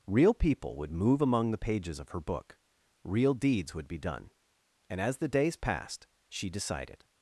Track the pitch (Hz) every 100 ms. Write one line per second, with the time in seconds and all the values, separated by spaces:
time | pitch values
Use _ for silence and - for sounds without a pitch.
0 | - 104 180 240 165 135 - 69 73 82
1 | 107 143 139 120 113 110 - 110 87 73
2 | 73 87 78 78 - - _ _ _ _
3 | - 104 131 131 139 117 78 82 73 85
4 | 90 62 50 _ _ _ _ _ _ 90
5 | 110 131 151 139 156 - - 80 - -
6 | - _ _ - 98 98 - 71 64 -
7 | _ _